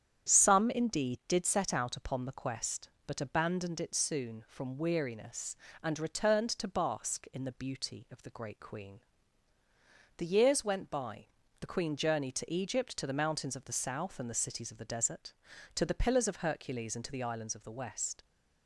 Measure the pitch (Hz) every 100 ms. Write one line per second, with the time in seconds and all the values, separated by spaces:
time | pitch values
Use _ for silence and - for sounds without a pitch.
0 | _ _ - - - 196 233 240 240 160
1 | 127 123 - 180 - 208 185 147 123 -
2 | - 131 127 - 135 117 - - - _
3 | - 143 135 165 165 180 175 160 165 -
4 | - 156 120 110 113 - 131 131 170 170
5 | 135 110 110 - - - - - 160 151
6 | 156 - 214 214 233 - 196 185 156 110
7 | - - - 127 131 - 131 131 - 107
8 | - 123 123 - 110 - - 110 98 98
9 | _ _ _ _ _ _ _ _ _ -
10 | _ - 170 196 254 285 208 196 - 147
11 | 120 104 - _ _ _ - - 165 143
12 | 156 156 131 - - 170 190 254 - -
13 | 139 139 156 151 143 127 - - - 131
14 | 185 - 120 113 - - 117 113 113 117
15 | 113 160 - _ - - - - 165 175
16 | - 254 214 - 165 143 - 123 113 117
17 | 113 135 120 117 110 110 - 117 120 -
18 | - - _ _ _ _